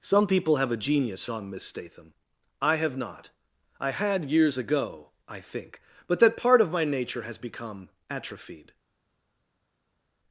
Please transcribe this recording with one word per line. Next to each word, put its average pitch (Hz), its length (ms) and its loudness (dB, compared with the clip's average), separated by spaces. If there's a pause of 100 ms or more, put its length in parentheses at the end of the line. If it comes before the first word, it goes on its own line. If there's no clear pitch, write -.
Some 208 220 4
people 180 300 2
have 131 160 0
a 117 60 0
genius 123 520 0
on 107 200 -6
Miss 95 160 -8
Statham." 85 480 -10 (480)
I 151 140 2
have 151 200 -2
not. 101 360 -8 (480)
I 135 100 -2
had 185 400 -2
years 156 260 4
ago, 110 540 -2 (180)
I 104 120 -12
think; - 420 -12 (240)
but 175 140 -2
that 226 180 8
part 247 240 6
of 165 80 4
my 165 140 -2
nature 131 400 -2
has 110 160 -10
become 107 500 -10 (180)
atrophied. 98 680 -10 (1600)